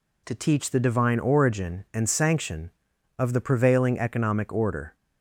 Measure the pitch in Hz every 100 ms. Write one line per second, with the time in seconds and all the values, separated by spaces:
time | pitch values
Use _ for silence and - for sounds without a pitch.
0 | _ _ - 120 - 143 - 131 123 120
1 | 120 117 117 147 131 104 90 87 - 113
2 | 113 - 156 160 - 80 85 _ _ _
3 | _ - 123 123 - 127 127 127 127 123
4 | 117 117 110 104 104 110 107 78 73 _
5 | _ _